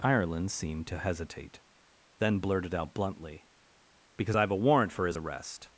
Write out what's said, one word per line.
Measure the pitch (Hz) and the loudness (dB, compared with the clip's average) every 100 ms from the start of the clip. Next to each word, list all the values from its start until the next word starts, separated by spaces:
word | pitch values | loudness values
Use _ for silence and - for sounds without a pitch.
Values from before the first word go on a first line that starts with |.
Ireland | 127 131 85 82 95 | 4 4 2 -2 -4
seemed | - 80 78 80 | -4 -4 -6 -6
to | 87 | -4
hesitate. | 98 85 80 - 73 - _ _ _ _ _ _ | -2 -4 -6 -10 -14 -18 _ _ _ _ _ _
Then | 107 101 | 2 2
blurted | 95 95 90 | 2 0 0
out | 87 78 | -4 -4
bluntly | - 98 95 80 78 _ _ _ _ _ _ _ - | -2 -4 -4 -14 -14 _ _ _ _ _ _ _ -6
"Because | 104 | 0
I've | 107 104 | 2 4
a | 98 | 4
warrant | 120 147 101 | 6 6 4
for | - 90 | 0 -2
his | |
arrest." | 82 80 69 - - - | -2 -6 -10 -12 -16 -18